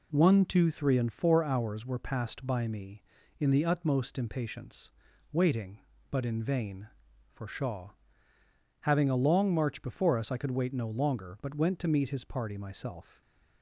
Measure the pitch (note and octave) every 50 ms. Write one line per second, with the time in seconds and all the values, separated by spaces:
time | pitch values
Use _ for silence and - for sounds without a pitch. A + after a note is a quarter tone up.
0 | _ _ D#3 C#3+ D#3+ F#3 G3 G3 F#3+ - - F3+ E3+ E3 D3+ - D3+ C#3+ C3 B2
1 | A#2+ A#2 - - - E3+ E3 E3 D#3+ D3 C3+ B2 A#2 G#2+ G#2 A2 A2+ B2+ B2+ B2
2 | - - C3+ B2+ A#2+ A2+ - - C3 C3 B2+ A#2+ A#2 A2 A2 G#2 G2 G2 G2+ G#2+
3 | _ _ _ _ _ _ _ _ D3+ C#3 C3+ C#3 E3 E3+ F3+ F3 - D#3+ C#3 C3+
4 | B2 - - - A#2+ A2 - C3 A#2+ A2 - A2 G#2 A2+ - - - - _ _
5 | _ - _ _ _ _ - D#3+ F#3 E3+ B2+ A2+ G2+ F#2 G2+ A2+ _ _ _ _
6 | _ _ - C3+ A#2+ A#2+ A2+ A2+ A2+ B2 C#3 B2+ A2+ G2+ F#2+ F#2+ G2+ G#2+ _ _
7 | _ _ - _ _ _ _ - A2+ G2+ - - C#3+ B2+ G#2+ F#2 F2+ G#2 - _
8 | _ _ _ _ _ _ _ _ _ _ _ _ _ _ _ _ - D3+ D3 D3
9 | D3 C#3 C3 B2 B2+ C#3+ E3 F#3+ G3+ G3 F3 D#3+ D#3 C#3+ - - - B2+ - -
10 | F#3+ F3 C3 A2+ A2+ - C3 B2 - C3+ B2+ B2+ B2+ B2+ C3+ B2+ A#2 A2 A2 A#2
11 | C#3 D3 C3+ A#2 F#2+ F2+ F2+ - - C#3 C#3+ D3 D#3 F3+ F#3+ - - E3+ D3+ C#3+
12 | C#3 B2 C#3 B2+ - _ - C3 A#2 G#2 G#2 G2 G2+ G2 F#2 - - A#2+ F#2 F#2+
13 | - - - _ _ _ _ _ _ _ _ _